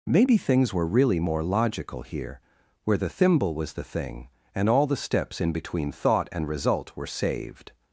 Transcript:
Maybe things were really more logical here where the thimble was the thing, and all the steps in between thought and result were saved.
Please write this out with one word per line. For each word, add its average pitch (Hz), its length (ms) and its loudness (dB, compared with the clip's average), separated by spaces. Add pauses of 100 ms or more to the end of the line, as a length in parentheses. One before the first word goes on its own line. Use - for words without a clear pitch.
Maybe 226 320 4
things 127 360 2
were 87 120 2
really 104 340 2
more 80 240 0
logical 92 580 -2
here 64 380 -8 (440)
where 104 140 2
the 87 120 -2
thimble 127 480 2
was 76 180 -4
the 78 100 -6
thing, 60 460 -8 (260)
and 101 140 2
all 135 180 4
the 131 100 0
steps - 440 -4
in 85 100 2
between 78 400 -2
thought 98 400 0
and 82 160 -4
result 76 480 -2
were 71 120 -8
saved. 57 680 -6 (200)